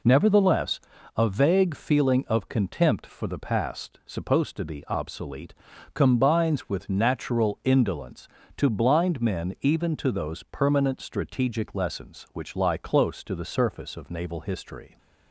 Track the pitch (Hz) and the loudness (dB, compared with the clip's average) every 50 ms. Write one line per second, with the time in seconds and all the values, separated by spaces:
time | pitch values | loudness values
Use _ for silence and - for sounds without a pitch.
0 | _ 120 127 151 180 214 185 208 190 190 143 90 71 - - - _ _ - - | _ 6 6 6 6 6 4 4 4 4 2 2 0 -4 -6 -10 _ _ -20 -20
1 | - - _ - 113 107 95 104 135 156 185 190 190 180 147 - - - 151 147 | -20 -8 _ 0 0 0 2 2 2 4 4 4 2 2 -2 -8 -2 0 2 2
2 | 143 131 127 127 - - 110 117 - _ - 113 101 92 - - 170 160 110 92 | 4 4 2 2 2 2 0 0 0 _ -2 -2 -2 -2 0 2 2 2 2 0
3 | - - - - - 87 87 - - - 117 107 82 64 - - - - _ - | -6 -16 -10 -8 -6 -6 -6 -8 -4 -2 -2 -2 -2 -4 -8 -10 -14 -16 _ -20
4 | _ - - - - - 131 165 - - - - 92 76 78 71 - - 104 80 | _ -10 -10 -10 -2 0 0 0 0 -2 -6 -8 -6 -6 -6 -10 -6 -6 -4 -4
5 | 76 - - - 85 71 69 69 80 - - _ - - - - - - _ - | -4 -6 -8 -10 -10 -8 -8 -10 -12 -14 -16 _ -20 -20 -20 -20 -20 -18 _ 2
6 | 147 131 123 117 131 143 160 170 170 160 156 131 - _ 101 90 - - 95 98 | 4 4 6 4 4 4 4 2 2 0 0 -2 -2 _ -6 -6 -2 -2 0 2
7 | 110 123 131 - - - 120 117 113 107 101 _ _ 131 131 135 120 101 85 71 | 2 2 0 -2 -4 -4 0 0 0 0 -2 _ _ 2 4 4 4 2 0 -4
8 | 65 60 60 - - _ _ - - _ - - 143 135 110 95 113 123 143 165 | -8 -12 -16 -20 -20 _ _ -20 -20 _ -4 0 0 0 2 2 2 2 4 2
9 | 175 185 165 120 117 113 95 85 85 90 - _ - 139 160 156 165 170 160 - | 2 0 -2 0 0 -2 0 -2 -4 -4 -6 _ 0 0 0 0 -2 -4 -4 -2
10 | - 135 104 95 78 76 82 - - _ - - 139 143 143 143 139 135 131 - | -2 -2 -2 -2 -4 -4 -6 -8 -12 _ -4 0 0 2 2 2 2 0 -2 -4
11 | - - - 104 85 - - - 127 123 110 117 104 - - 98 92 85 - - | -12 -8 -4 -6 -6 -4 -4 -4 -4 -2 -2 -4 -6 -4 -2 -4 -4 -2 -4 -8
12 | - - 82 - - _ _ 85 78 - - 95 95 90 85 80 - - - 147 | -14 -16 -16 -20 -20 _ _ -10 -10 -8 -4 -2 0 0 0 -2 -4 0 2 2
13 | 123 85 - - - - 98 82 85 - - - 123 110 - - - - - 85 | 2 2 -2 -10 -8 -8 -6 -6 -6 -6 -2 0 0 0 -2 -6 -14 -12 -12 -14
14 | 73 - 87 85 87 80 82 80 - - 92 - - - - 62 67 - - _ | -10 -8 -6 -6 -6 -6 -6 -6 -4 -6 -6 -6 -8 -14 -14 -14 -14 -18 -20 _
15 | _ _ _ _ _ _ | _ _ _ _ _ _